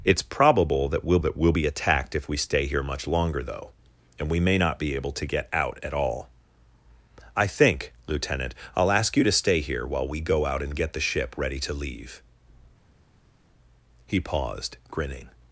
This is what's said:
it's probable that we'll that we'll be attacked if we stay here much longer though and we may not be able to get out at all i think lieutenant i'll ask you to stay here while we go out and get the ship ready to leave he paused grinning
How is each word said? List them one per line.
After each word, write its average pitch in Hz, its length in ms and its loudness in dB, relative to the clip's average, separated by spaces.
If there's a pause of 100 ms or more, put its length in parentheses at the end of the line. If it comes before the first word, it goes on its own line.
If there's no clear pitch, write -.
it's 95 200 4
probable 92 640 4
that 78 160 -2
we'll 87 160 4
that 76 180 -2
we'll 82 140 6
be 78 140 2
attacked 71 500 0
if 76 120 -4
we 73 100 -2
stay 71 280 0
here 69 160 -2
much 67 240 -6
longer 80 380 0
though - 280 -12 (480)
and 78 100 -4
we 85 100 0
may 92 200 4
not 85 180 2
be 73 160 -2
able 67 160 -4
to - 160 -6
get 69 300 -4
out 73 280 -2
at 69 120 -6
all 64 340 -2 (1040)
i 104 120 2
think - 480 2 (120)
lieutenant 69 480 -4 (220)
i'll 92 160 4
ask 107 240 2
you 143 80 4
to 104 80 4
stay 87 300 2
here 64 240 -4
while 67 200 -2
we 76 140 -6
go 80 240 2
out 67 180 -2
and 71 140 -6
get 78 160 -2
the 67 80 -6
ship 65 380 -2
ready 67 220 -4
to 76 120 -6
leave 64 500 -10 (1800)
he 101 120 0
paused - 600 -4 (120)
grinning 65 380 -6 (240)